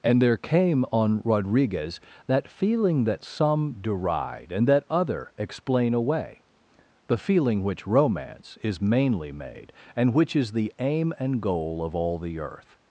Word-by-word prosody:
And 120 +1 +5
there 120 -2 +5
came 165 -6 +2
on 110 -1 +2
Rodriguez 105 - 0 0.3
that 130 +1 +1
feeling 195 - +1
that 110 -1 -2
some 150 -2 0
deride 95 -4 -3
and 115 +4 +1
that 140 0 +5
other 175 +3 -1
explain 120 +3 -1
away, 135 +7 -2 0.7
the 120 - +2
feeling 125 - +1
which 100 -3 -4
romance - - 0
is 105 -4 -3
mainly 110 - +1
made 70 -1 -14 0.2
and 120 0 +3
which 160 +3 +3
is 130 -8 +1
the 110 -1 -2
aim 155 +5 0
and 130 -2 -1
goal 80 -5 -3
of 80 - -5
all 85 0 -1
the 85 -1 -8
earth. - - -12
120 Hz, 155 wpm, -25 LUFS, 100-140 Hz, 0.7 s, And